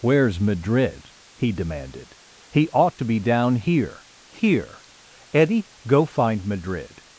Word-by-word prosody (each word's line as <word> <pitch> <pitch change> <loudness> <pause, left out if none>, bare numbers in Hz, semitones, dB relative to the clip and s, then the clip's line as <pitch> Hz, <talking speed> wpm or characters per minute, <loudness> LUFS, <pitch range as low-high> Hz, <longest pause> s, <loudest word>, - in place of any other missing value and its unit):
"Where's 120 -7 +3
Madrid?" 105 +5 -1 0.2
he 120 - -1
demanded. 80 -9 -9 0.3
"He 150 +1 +3
ought 175 - +3
to 130 - -6
be 115 -1 0
down 120 +3 +2
here 145 - -1 0.2
here. - - -1 0.5
Eddie, 195 +8 +3 0.2
go 140 +5 +5
find 110 -8 -1
Madrid." 95 -4 -7
120 Hz, 125 wpm, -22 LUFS, 100-140 Hz, 0.5 s, go